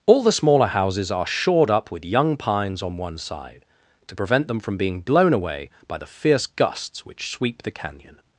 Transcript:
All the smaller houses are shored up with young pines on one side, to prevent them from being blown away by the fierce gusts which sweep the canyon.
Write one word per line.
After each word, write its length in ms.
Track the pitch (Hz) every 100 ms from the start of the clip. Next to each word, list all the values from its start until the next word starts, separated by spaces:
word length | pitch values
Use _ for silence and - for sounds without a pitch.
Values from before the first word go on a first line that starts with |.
| -
All 160 | 269
the 80 | 226
smaller 380 | - 151 143 110
houses 440 | 101 98 95 92
are 160 | 92 87
shored 420 | - - 170 120
up 220 | 107 -
with 140 | 87
young 320 | 87 117 156 143
pines 440 | 117 101 101 92
on 140 | 92
one 220 | 87 90 82
side, 480 | - 78 64 64 _ _ _ _ -
to 80 |
prevent 320 | 95 98 131 151
them 140 | 113
from 160 | - 95
being 240 | 95 90
blown 320 | 87 156 185
away 360 | 120 85 71 71 _ -
by 100 | 80
the 100 | 76
fierce 400 | - 156 139 -
gusts 580 | - 131 - - -
which 240 | - - -
sweep 340 | - 123 117
the 80 | -
canyon. 480 | - 78 71 - - _